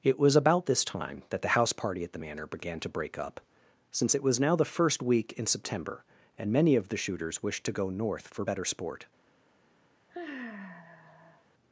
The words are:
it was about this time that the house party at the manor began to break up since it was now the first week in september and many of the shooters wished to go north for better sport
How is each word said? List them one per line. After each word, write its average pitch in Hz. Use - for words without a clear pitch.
it 135
was 143
about 156
this -
time 71
that -
the -
house 120
party 92
at 85
the 82
manor 78
began 82
to -
break 78
up 71
since -
it 135
was 127
now 151
the 156
first -
week 123
in 117
september -
and 104
many 151
of 101
the 113
shooters 82
wished -
to -
go 95
north 95
for -
better 95
sport 76